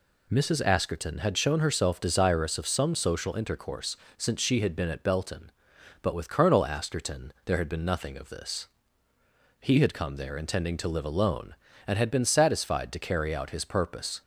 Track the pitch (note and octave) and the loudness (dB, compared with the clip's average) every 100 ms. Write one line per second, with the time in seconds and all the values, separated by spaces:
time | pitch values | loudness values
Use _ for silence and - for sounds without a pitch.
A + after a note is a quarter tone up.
0 | _ _ _ A2 - D#3+ - F#2+ - D#2+ | _ _ _ 0 2 0 4 2 2 -6
1 | - - - F#2 C#3 D#3+ D#3 - F#2 F2 | -6 -2 -2 0 0 2 0 2 0 2
2 | F#2 F#2+ F#2+ E2+ D#2+ - - - D3+ E3 | 0 4 4 4 0 -4 -2 0 0 0
3 | - E2+ G2 - - D#2+ - - - - | 0 0 -2 -4 -4 -6 -6 -8 -8 -10
4 | - - - G#2+ - B2 G2+ E2 F2 D#2 | -16 -6 -4 -2 0 2 0 0 -2 0
5 | G2 F#2+ - D#2 - _ _ _ - - | 0 0 -2 -12 -16 _ _ _ -20 -4
6 | - E2+ - - F3 A#2 C#2 D2 - E2+ | -4 -4 -4 4 6 6 4 -4 -4 -6
7 | - C#2 C2 - - F2 D#2 D#2+ E2+ F2+ | -6 -10 -12 -12 -2 -2 0 -2 0 -2
8 | C#2+ C2+ C2 - - - - _ _ _ | -4 -12 -12 -12 -8 -10 -10 _ _ _
9 | _ _ _ _ _ _ - F2 - - | _ _ _ _ _ _ 2 4 4 2
10 | D2+ C#2 C2+ C#2+ D#2+ G2 E2 E2+ F2 D#2+ | -6 -4 -6 -6 -4 -2 0 -2 -2 -2
11 | D2+ D#2+ G#2+ C#2 - - _ - - G2+ | -2 2 2 0 -8 -18 _ -14 -2 0
12 | A#2 C3 A#2+ - D3+ - - C#2+ B1 E2 | 2 2 2 4 4 2 -2 -4 -4 -8
13 | - F2 D#2 D2+ C#2 E2+ - G2+ F2+ A#1 | -2 0 0 -2 -4 -6 -2 0 0 -4
14 | - - | -8 -8